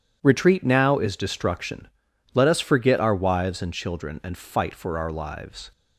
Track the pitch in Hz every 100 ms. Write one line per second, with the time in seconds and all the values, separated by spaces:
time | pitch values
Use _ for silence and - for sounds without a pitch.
0 | _ _ 143 127 180 185 135 131 135 143
1 | - - 98 - 101 90 - - - _
2 | _ _ _ 123 143 170 - 139 123 127
3 | 110 98 92 90 92 87 87 - - 85
4 | 73 76 92 87 - 117 87 - 92 82
5 | 80 80 76 - - - - _ _